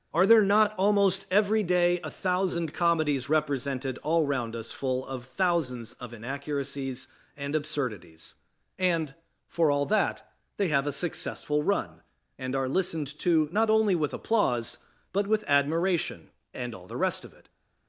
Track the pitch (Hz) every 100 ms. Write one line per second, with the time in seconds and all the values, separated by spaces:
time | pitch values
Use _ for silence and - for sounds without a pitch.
0 | _ 165 196 226 196 208 208 - 202 202
1 | 202 - - 190 190 220 175 180 175 175
2 | 151 - 190 180 190 160 165 - 175 170
3 | 151 139 123 151 147 135 131 127 131 123
4 | 147 165 143 135 113 113 110 - 135 127
5 | 135 131 120 - 185 175 127 123 113 -
6 | 120 113 117 139 151 143 131 143 135 127
7 | - - _ - 143 151 143 151 127 101
8 | 87 80 - - _ _ _ - 185 170
9 | 151 - _ _ _ - 156 143 143 208
10 | 131 110 - _ _ - 185 147 139 139
11 | 170 - 135 110 - 151 156 175 90 82
12 | _ _ _ - 131 135 131 160 185 165
13 | 143 - 180 165 151 185 220 220 214 175
14 | 143 123 - 220 156 120 113 - _ _
15 | _ 196 202 214 214 143 139 165 185 175
16 | - 92 78 _ _ - 123 104 90 120
17 | 180 - 107 76 - _ _ _